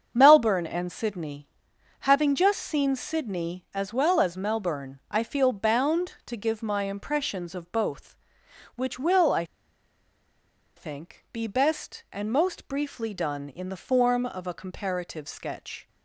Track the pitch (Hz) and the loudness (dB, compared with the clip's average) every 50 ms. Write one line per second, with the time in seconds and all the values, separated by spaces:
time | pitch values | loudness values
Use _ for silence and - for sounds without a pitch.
0 | _ _ _ 233 262 294 311 294 226 220 196 180 170 135 - 175 180 180 - - | _ _ _ 8 10 10 10 10 8 2 2 2 0 -2 -2 -4 -4 -4 -6 -4
1 | 226 214 202 185 160 147 143 143 143 _ _ _ _ _ _ _ _ _ _ _ | -4 -4 -4 -4 -6 -6 -8 -10 -14 _ _ _ _ _ _ _ _ _ _ _
2 | - 269 277 254 302 285 277 - 359 403 403 - - - - 294 277 277 269 254 | 4 4 4 4 6 2 4 4 4 4 4 2 -6 -2 0 0 2 2 0 -2
3 | - - - 320 269 220 190 175 165 170 175 180 _ _ - 196 196 190 226 247 | -4 -4 -4 -4 -2 -2 -4 -2 -2 -4 -6 -8 _ _ -6 -6 -6 -2 0 0
4 | 277 339 370 339 202 175 165 185 190 208 220 226 196 180 151 139 139 131 135 135 | 2 2 4 2 2 0 -2 -4 -4 -2 -2 -2 -2 -4 -4 -4 -8 -12 -14 -16
5 | _ _ - 214 226 - - 277 269 254 226 196 - 214 226 240 269 294 320 339 | _ _ -4 -4 -4 -2 0 2 2 2 2 0 0 0 2 2 2 0 0 0
6 | 359 - - - _ - 240 202 214 226 226 214 233 214 208 202 202 196 196 202 | -2 -4 -8 -18 _ -12 -12 -4 -2 -4 -4 -2 -4 -4 -2 -2 -2 -4 -6 -8
7 | - - 302 294 277 - - 185 175 170 - 180 170 _ - 226 214 170 139 - | -6 -4 -4 -4 -2 -4 -6 -6 -8 -6 -8 -10 -10 _ -2 0 0 0 -2 -6
8 | - - - _ _ _ _ _ _ _ - - - - _ - 254 262 - - | -14 -20 -20 _ _ _ _ _ _ _ -20 -20 -20 -18 _ -4 -4 -4 -4 -2
9 | 254 339 370 381 349 269 156 160 170 - _ _ _ _ _ _ _ _ _ _ | 0 2 4 4 4 4 2 0 -2 -4 _ _ _ _ _ _ _ _ _ _
10 | _ _ _ _ _ _ _ _ _ _ _ _ _ _ _ - - 156 147 139 | _ _ _ _ _ _ _ _ _ _ _ _ _ _ _ -14 -10 -10 -10 -10
11 | 165 _ - - _ _ - 226 226 208 196 254 269 311 320 - - - - - | -12 _ -20 -20 _ _ -6 -6 -6 -2 2 2 2 2 2 -2 -10 -16 -18 -20
12 | _ _ - 196 208 214 226 277 349 381 - - - _ 269 285 294 277 - - | _ _ -8 -6 -6 0 2 2 2 0 -2 -8 -10 _ -4 -4 -4 -6 -6 -6
13 | 226 220 202 175 170 147 147 143 143 143 - - 185 185 190 - - - 262 254 | -6 -6 -4 -4 -2 -2 -2 -6 -8 -10 -10 -8 -8 -8 -8 -10 -4 0 2 4
14 | 247 247 247 247 247 247 - 185 170 180 170 - - 185 - - 208 190 180 180 | 4 4 2 0 -2 -4 -6 -6 -8 -8 -8 -8 -10 -10 -8 -6 -4 -4 -2 -4
15 | 175 - - 165 147 - - - - 151 127 - _ - - - - _ _ _ | -6 -6 -10 -10 -10 -10 -14 -10 -8 -8 -8 -8 _ -14 -14 -14 -16 _ _ _